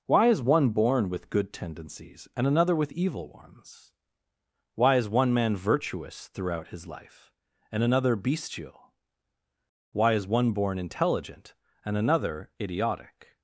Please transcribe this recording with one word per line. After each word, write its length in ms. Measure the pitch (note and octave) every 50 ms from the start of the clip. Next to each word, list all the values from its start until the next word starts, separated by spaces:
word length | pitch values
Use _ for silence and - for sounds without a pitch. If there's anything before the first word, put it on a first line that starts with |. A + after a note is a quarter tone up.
| _
Why 220 | - C#3 F3+ A3+
is 140 | A#3+ A3 D3+
one 280 | A#2+ A#2+ D3+ E3 C#3+ A#2+
born 400 | G#2+ A2 A2 A#2+ C3+ C3 G#2 F2+
with 200 | F2+ F2 - _
good 240 | - G2+ G2 - -
tendencies 720 | - F2+ E2+ D#2 D#2 D#2+ D#2 - - - - - - - - _
and 120 | - A#2+
another 260 | C#3 C#3+ D#3+ F3 F3 F3
with 180 | D#3 D3+ D3
evil 380 | - E3+ F3+ F#3 C3 F#2 D#2 -
ones? 640 | - - - - - - _ - - - - _ _ _ _ _ _ _ _ _ _ _ _ _ _ _ _ _ _
Why 220 | - A#2+ C3 C3+
is 140 | B2+ A2+ G#2
one 240 | G#2 A#2+ C3 B2+ A#2+
man 220 | A#2+ A#2 A2+ G#2
virtuous 720 | F#2 F#2 G2+ B2+ D3 - - - F2 D2 - - - -
throughout 400 | - _ - F#2 F2+ E2+ E2 D#2+
his 200 | - - E2+ E2
life 440 | F2 D2+ C2+ - - - - - _ _ _ _ _ _ _ _ _
and 120 | - G#2+ A#2
another 320 | A#2+ B2+ C3 B2+ B2+ A#2+
bestial? 760 | G2+ F#2 B2 D#3 D#3+ - - - - D#2+ C2+ - - - _ _ _ _ _ _ _ _ _ _ _ _ _ _ _ _ _ _ _ _ _
Why 220 | _ G#2 A2 A#2 A2
is 120 | G#2 F#2+
one 260 | F#2+ G#2+ A#2+ B2 A#2+
born 260 | G2+ G2+ G2+ G2 F#2+
intelligent 760 | F#2 F2+ E2+ - - E3 F3+ C#3 F2+ E2 - - - _ - _ _ _ _ _ _ _
and 140 | G#2 G#2
another 540 | G#2 G#2+ B2+ D#3+ D3+ G#2+ E2+ D#2 D#2 D#2+ _ _ _
idiotic? 760 | G#2+ F#2 F2 F2+ A2 A#2 F#2+ - - - _ _ - _ _ _